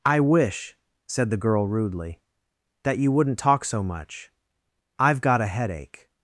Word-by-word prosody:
"I 150 Hz, -, +4 dB
wish," 145 Hz, -, +2 dB, 0.3 s
said 125 Hz, -3 st, -2 dB
the 110 Hz, -, -1 dB
girl 105 Hz, 0 st, +1 dB
rudely, 90 Hz, -6 st, -5 dB, 0.6 s
"that 135 Hz, -1 st, 0 dB
you 135 Hz, +1 st, +1 dB
wouldn't 135 Hz, -4 st, +1 dB
talk 140 Hz, +4 st, +3 dB
so 110 Hz, -3 st, -3 dB
much. 85 Hz, -5 st, -10 dB, 0.7 s
I've 135 Hz, +1 st, +4 dB
got 125 Hz, -3 st, +3 dB
a -, -, -1 dB
headache." 100 Hz, -8 st, -7 dB
115 Hz, 155 wpm, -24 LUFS, 100-135 Hz, 0.7 s, I